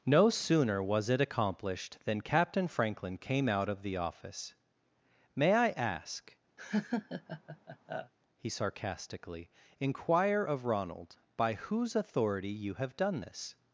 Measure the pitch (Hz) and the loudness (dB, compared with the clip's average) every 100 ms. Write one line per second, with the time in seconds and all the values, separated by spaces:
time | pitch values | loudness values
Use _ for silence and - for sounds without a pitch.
0 | - 147 220 - - 160 120 98 95 107 | 6 8 8 4 4 4 6 2 2 2
1 | 107 127 139 - 104 90 101 90 - - | 4 2 2 2 0 0 -4 -4 -8 -6
2 | - 104 - 156 175 196 180 - 113 104 | -2 -2 2 2 2 0 -2 0 0 -2
3 | 92 92 - 135 131 101 98 98 101 90 | -6 -8 -2 0 2 2 0 -2 -4 -2
4 | 85 - 98 - - _ _ _ _ _ | -4 -6 -14 -12 -14 _ _ _ _ _
5 | _ _ _ - 156 220 233 - 117 82 | _ _ _ 0 4 4 2 0 -2 -4
6 | - - - - _ - - 208 - 233 | -8 -14 -14 -20 _ -20 -4 -4 -2 -6
7 | - 175 - 156 - 160 - - - 127 | -4 -14 -10 -14 -14 -20 -18 -20 -10 -10
8 | - _ _ _ 113 - 101 - 104 82 | -10 _ _ _ -10 -4 -4 -2 -6 -6
9 | - 90 - 85 85 _ - _ 135 - | -10 -14 -12 -12 -12 _ -20 _ -4 -2
10 | - 165 202 208 202 139 123 104 90 85 | 2 2 4 0 0 -2 0 0 -2 -8
11 | 87 - _ - 113 110 - 220 240 226 | -14 -20 _ -2 -2 -2 -4 -4 -2 -4
12 | 202 139 107 98 98 107 101 95 131 - | -2 0 0 0 -4 -4 -6 -4 -6 -2
13 | 190 160 - - - - _ | -2 -2 -8 -12 -14 -16 _